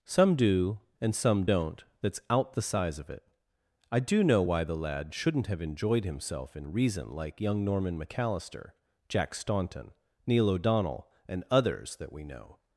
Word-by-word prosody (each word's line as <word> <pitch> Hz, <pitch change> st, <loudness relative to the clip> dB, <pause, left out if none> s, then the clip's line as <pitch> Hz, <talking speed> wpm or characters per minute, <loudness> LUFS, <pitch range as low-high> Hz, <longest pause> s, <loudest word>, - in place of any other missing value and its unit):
"Some 185 Hz, -1 st, +6 dB
do, 100 Hz, -, +3 dB, 0.2 s
and 110 Hz, -1 st, 0 dB
some 105 Hz, -6 st, +3 dB
don't, 90 Hz, -5 st, 0 dB, 0.2 s
that's -, -, -2 dB
out 130 Hz, +2 st, +2 dB
the 130 Hz, -, -1 dB
size 85 Hz, -7 st, -1 dB
of 75 Hz, -, -13 dB
it. -, -, -12 dB, 0.7 s
I 120 Hz, -, +3 dB
do 205 Hz, +12 st, +3 dB
know 115 Hz, -, +6 dB
why 85 Hz, -2 st, +1 dB
the 80 Hz, 0 st, -4 dB
lad 75 Hz, -1 st, -5 dB
shouldn't 140 Hz, -10 st, 0 dB
have 95 Hz, -5 st, -4 dB
enjoyed 105 Hz, +9 st, 0 dB
himself 70 Hz, -5 st, -7 dB
in 75 Hz, +2 st, -11 dB
reason 115 Hz, -, 0 dB
like 80 Hz, +3 st, -8 dB
young 105 Hz, -1 st, 0 dB
Norman 95 Hz, -4 st, -1 dB
McAllister, 100 Hz, +4 st, -5 dB, 0.4 s
Jack -, -, -1 dB
Staunton, 95 Hz, -3 st, -4 dB, 0.3 s
Neil 120 Hz, -4 st, +4 dB
O'Donnell, 95 Hz, -, 0 dB, 0.2 s
and 90 Hz, -1 st, -6 dB
others 130 Hz, -1 st, +2 dB
that -, -, -12 dB
we 75 Hz, +1 st, -12 dB
know. 70 Hz, -4 st, -15 dB
95 Hz, 170 wpm, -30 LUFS, 80-115 Hz, 0.7 s, Some